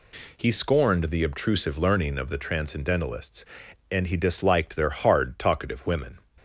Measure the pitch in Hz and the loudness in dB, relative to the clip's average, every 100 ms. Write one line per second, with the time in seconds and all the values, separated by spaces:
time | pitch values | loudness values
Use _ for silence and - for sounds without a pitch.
0 | _ - - - 120 107 - 143 131 90 | _ -20 -20 -2 0 2 2 4 4 2
1 | 78 82 78 69 - 104 80 71 90 101 | 0 0 0 0 0 0 0 0 2 2
2 | 73 69 65 76 - 82 76 76 71 90 | 0 -4 -6 -6 -4 -4 -4 -4 -2 -2
3 | 69 58 - - - - - - _ 95 | -2 -6 -8 -10 -10 -18 -20 -20 _ -2
4 | 90 92 87 - 98 87 80 - 76 - | 0 0 2 2 4 2 0 -2 -2 2
5 | 117 80 64 - 95 78 71 - - 85 | 4 4 2 -2 0 0 -4 -8 -4 -4
6 | - - _ _ | -4 -16 _ _